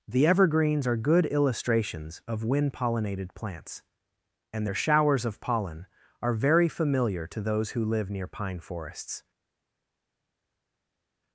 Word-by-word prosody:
The 130 +7 +3
evergreens 160 -6 +4
are 120 -1 +2
good 155 +9 +4
illustrations 115 - -1
of 110 -1 -4
wind 140 +4 +1
pollinated 105 -7 -3
plants, 100 -7 -9 0.7
and 110 -1 -3
their 100 -2 -2
showers 150 -1 +3
of 110 -3 -4
pollen 100 -8 -3 0.3
are 120 0 0
very 160 +9 +4
familiar 125 - -1
to 110 - -7
those 110 +1 -1
who 115 -2 -2
live 110 -2 -1
near 95 -2 -5
pine 95 -2 -6
forests. 85 -2 -9
115 Hz, 125 wpm, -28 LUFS, 100-145 Hz, 0.7 s, evergreens